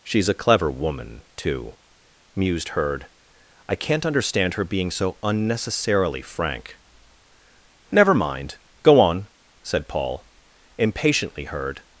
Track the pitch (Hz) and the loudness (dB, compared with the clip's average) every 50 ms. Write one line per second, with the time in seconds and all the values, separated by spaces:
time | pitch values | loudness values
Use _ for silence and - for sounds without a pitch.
0 | _ - - 110 92 98 98 - - 120 113 101 87 76 65 65 73 80 73 65 | _ 0 0 2 2 2 0 2 4 4 4 4 4 -2 -2 -2 -4 -4 -4 -4
1 | 58 55 57 64 - _ _ - - 80 69 65 58 55 - _ _ _ _ _ | -10 -12 -16 -18 -20 _ _ -6 -4 -4 -4 -4 -6 -12 -16 _ _ _ _ _
2 | _ _ _ _ _ _ _ 98 95 92 87 82 - - - - 76 73 71 69 | _ _ _ _ _ _ _ -2 0 0 0 -2 -4 -4 -2 -2 -2 -2 -2 -6
3 | - - _ _ _ _ _ _ - _ - - - - 101 - - - 151 156 | -8 -16 _ _ _ _ _ _ -20 _ -20 -20 -6 -6 -6 -4 -2 -2 -2 -2
4 | - 165 147 139 - - - 104 92 90 - - 98 87 101 95 90 90 - - | -2 0 0 0 -2 0 0 0 0 0 0 -2 -4 -2 -2 -2 -2 -2 -2 -2
5 | 98 92 - - - 104 104 107 107 110 117 117 - 117 - - - 113 104 98 | -4 -4 -4 -4 -4 -2 -2 0 0 -2 -2 -4 -4 -6 -6 -4 -2 0 2 2
6 | 92 82 65 65 65 - - - 85 78 67 - - - - _ _ _ _ - | 2 0 -2 -6 -10 -10 -6 -4 -4 -4 -4 -6 -12 -18 -20 _ _ _ _ -20
7 | - - _ _ _ _ _ _ _ _ _ _ _ _ _ _ _ _ - 202 | -20 -20 _ _ _ _ _ _ _ _ _ _ _ _ _ _ _ _ 4 4
8 | 202 190 185 120 80 71 67 65 67 69 - - _ _ _ _ - 156 147 131 | 6 6 4 2 0 -2 -4 -6 -10 -12 -14 -16 _ _ _ _ 6 8 8 8
9 | 104 85 85 92 101 - _ _ _ _ _ _ _ - - 82 76 - - 76 | 8 6 4 -2 -6 -10 _ _ _ _ _ _ _ -4 -4 -4 -4 -2 -6 -4
10 | 67 64 65 - - - _ - _ _ _ _ _ _ _ - 113 110 - - | -4 -4 -6 -10 -12 -20 _ -20 _ _ _ _ _ _ _ 0 0 0 0 0
11 | - 151 143 - 104 - - - 69 - - 71 67 69 71 - - _ _ _ | 0 0 0 0 -4 -6 -8 -10 -10 -8 -8 -6 -6 -6 -8 -10 -16 _ _ _